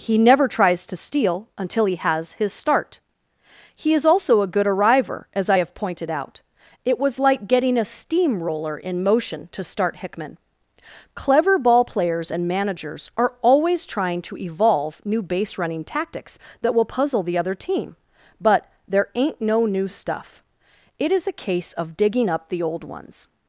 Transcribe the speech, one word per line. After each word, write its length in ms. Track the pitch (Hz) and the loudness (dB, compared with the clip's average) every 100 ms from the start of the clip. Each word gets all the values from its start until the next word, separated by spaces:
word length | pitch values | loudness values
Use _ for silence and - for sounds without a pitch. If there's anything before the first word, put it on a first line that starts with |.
He 160 | - 220 | 2 4
never 300 | 226 262 269 | 6 6 4
tries 400 | - 190 180 - | 4 2 4 -2
to 100 | 180 | 0
steal 520 | - 285 208 175 226 - | 0 2 0 -2 -8 -10
until 260 | 185 226 | -4 0
he 100 | 208 | 0
has 380 | 180 180 160 165 | 0 0 -2 -4
his 180 | - 208 | -4 0
start. 480 | - - 247 - - _ _ _ _ _ - - | 0 2 0 0 -18 _ _ _ _ _ -20 -20
He 180 | _ 302 | _ 0
is 100 | 311 | 2
also 380 | 311 190 - 220 | 4 4 4 4
a 60 | 196 | 4
good 180 | 202 | 0
arriver, 600 | 202 196 208 269 190 107 - | 0 2 4 4 0 -8 -6
as 120 | 196 190 | -4 2
I 120 | 190 | 2
have 160 | 170 | 0
pointed 360 | - 196 175 160 | -6 -8 -6 -6
out. 300 | 151 - - _ _ _ _ 247 | -6 -8 -14 _ _ _ _ -2
It 120 | 233 | 0
was 220 | 277 247 | 0 2
like 280 | 269 269 196 | 2 2 0
getting 280 | 247 254 247 | 0 2 0
a 80 | |
steamroller 920 | 208 - - 330 339 202 165 156 156 151 | 0 -4 -2 0 0 0 -2 -4 -6 -6
in 260 | - 180 | -6 -2
motion 460 | 190 233 - 151 175 | 2 2 0 -10 -10
to 100 | - | -6
start 360 | 185 - 180 - | -4 -2 -2 -4
Hickman. 400 | 185 - 151 - _ _ _ _ - - _ - | -12 -10 -12 -14 _ _ _ _ -20 -20 _ -8
Clever 420 | - 277 339 381 | 2 4 4 2
ball 260 | 240 240 | 4 4
players 480 | 247 214 175 165 160 | 4 0 0 -2 -4
and 160 | 175 175 | -4 -2
managers 600 | 185 202 180 151 156 - - | -2 -2 -6 -10 -10 -8 -2
are 160 | 247 - | -2 2
always 440 | 233 277 330 359 - | 4 4 2 -2 -4
trying 360 | - 180 175 | -4 -2 -4
to 160 | - - | -6 -10
evolve 640 | 180 160 220 156 151 - | -10 0 2 2 -2 -8
new 180 | 202 226 | -4 -4
base 360 | 180 185 214 - | -2 -4 -2 -4
running 260 | 165 160 | -4 -6
tactics 540 | 160 294 330 - - - - - | -6 -8 -8 -10 -10 -10 -12 -4
that 120 | 226 | 0
will 120 | 233 220 | 0 0
puzzle 360 | - 285 233 | -2 0 0
the 160 | 170 175 | -2 -2
other 160 | 170 | -2
team, 440 | 190 - 370 170 - _ _ _ _ | -6 -4 -4 -4 -14 _ _ _ _
but 280 | 196 196 - _ _ | 2 2 0 _ _
"there 200 | 190 - 240 | -2 -2 -2
ain't 260 | 294 - | -4 -2
no 240 | 214 220 226 | -2 0 0
new 200 | 190 190 | -2 -2
stuff." 560 | - - 151 - - _ _ _ _ _ _ | -4 -6 -8 -12 -20 _ _ _ _ _ _
It 140 | 294 | 0
is 160 | 370 381 | 0 -2
a 140 | - | -4
case 320 | - 180 170 | -4 -2 -2
of 240 | - 165 160 | -4 -8 0
digging 320 | 208 233 220 | 0 2 0
up 180 | 160 _ | -2 _
the 140 | 175 | -4
old 220 | 165 160 | -4 -6
ones. 440 | 151 78 - - - _ | -10 -14 -12 -12 -12 _